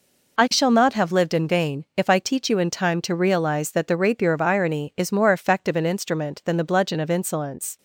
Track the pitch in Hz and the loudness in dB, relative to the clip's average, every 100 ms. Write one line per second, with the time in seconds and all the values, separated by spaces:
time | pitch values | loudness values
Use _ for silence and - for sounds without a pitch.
0 | _ _ _ - 247 - 269 226 262 226 | _ _ _ 0 2 2 4 4 4 2
1 | 170 185 170 165 160 175 156 139 - - | 0 2 2 0 0 0 0 -6 -6 -4
2 | 190 190 - 262 - 202 175 - 180 170 | 2 2 2 -4 0 0 0 0 -2 -2
3 | - 170 185 185 160 151 151 170 160 170 | -4 -2 0 2 0 -2 -2 -4 -2 0
4 | 196 233 180 156 160 196 170 151 147 - | 0 2 0 2 0 2 0 -2 -6 -6
5 | 180 202 214 180 - 185 - 170 165 196 | -2 2 2 2 2 0 0 0 -2 -4
6 | - 156 151 143 - 170 160 185 190 160 | -4 -4 -4 -6 -4 -2 0 0 0 -4
7 | 156 175 - 160 143 135 - - | -2 -2 -2 -6 -6 -8 -12 -12